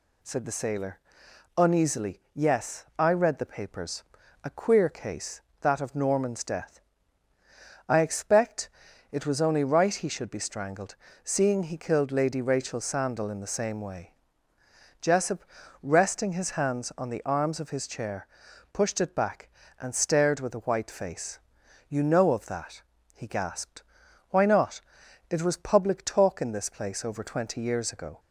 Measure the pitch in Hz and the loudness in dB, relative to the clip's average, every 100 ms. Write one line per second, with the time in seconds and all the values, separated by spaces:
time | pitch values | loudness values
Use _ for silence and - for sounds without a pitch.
0 | _ _ - 131 110 - 117 104 95 - | _ _ -8 -8 -6 -6 -4 -4 -6 -10
1 | _ _ - - _ - 175 170 160 123 | _ _ -20 -20 _ 2 4 4 2 0
2 | 104 90 _ - 151 120 - - - - | -6 -8 _ 0 2 2 -2 -14 -14 0
3 | 160 180 175 135 120 - 101 - 85 - | 2 4 2 0 -8 -6 -10 -8 -8 -10
4 | _ _ _ _ 143 - - 226 170 - | _ _ _ _ -12 -6 4 6 6 -2
5 | 110 80 - - _ _ 151 139 139 143 | -10 -8 -10 -14 _ _ 0 0 -2 -2
6 | 139 139 127 117 - 98 - _ _ _ | 0 2 -2 -6 -6 -6 -6 _ _ _
7 | _ _ _ _ _ - - - - 156 | _ _ _ _ _ -20 -20 -20 2 2
8 | 160 - - 208 233 - - _ - - | 2 -4 4 4 4 -6 -12 _ -20 -20
9 | _ 143 147 139 160 151 139 156 196 - | _ -6 -2 0 2 2 2 4 4 0
10 | 160 - 113 107 - 107 98 98 98 - | -6 -6 -8 -8 -8 -6 -8 -8 -12 -14
11 | - - - - 202 196 165 165 - 156 | -20 -18 -6 2 2 2 -2 -8 0 2
12 | 139 135 135 131 123 131 - 120 - 143 | 2 2 2 0 2 0 0 -8 -4 -2
13 | 131 113 104 104 98 - 113 107 101 92 | -2 -2 -4 -6 -6 -6 -4 -6 -8 -10
14 | 85 _ _ _ _ _ _ _ - _ | -14 _ _ _ _ _ _ _ -20 _
15 | - 180 - 190 _ - - - 135 160 | 2 2 2 -6 _ -20 -20 -12 4 4
16 | 190 - 208 175 185 - 139 123 123 - | 4 0 -4 -4 -4 -2 0 -2 -6 -8
17 | 127 120 - 143 151 156 151 139 - - | -6 -6 0 0 0 -2 -6 -6 -8 -6
18 | 107 98 - _ - - _ - 202 - | -6 -6 -10 _ -20 -20 _ 0 0 0
19 | 175 - 107 - - _ - _ 127 - | -2 0 -2 -4 -20 _ -20 _ -6 -4
20 | - 151 147 143 127 120 127 113 110 - | 2 4 4 2 -4 -6 -2 -2 -2 -8
21 | 95 82 - - _ _ _ - _ 143 | -10 -8 -12 -14 _ _ _ -20 _ -2
22 | 147 170 190 113 - 90 - - _ _ | 4 6 4 2 -2 -10 -10 -20 _ _
23 | _ _ 117 107 90 - - - _ _ | _ _ -8 -4 -4 -6 -14 -18 _ _
24 | _ _ _ 185 202 208 135 - _ - | _ _ _ 2 6 4 2 -6 _ -20
25 | - - _ 165 175 - - 208 190 185 | -20 -20 _ -2 -2 -4 4 4 4 -2
26 | - - 190 - 127 107 - - 104 95 | 0 4 4 4 -4 -2 -6 -6 -6 -4
27 | 117 107 104 127 113 - 117 120 110 - | -6 -6 -6 -6 -6 -4 -2 -2 -2 -8
28 | 80 80 _ | -12 -12 _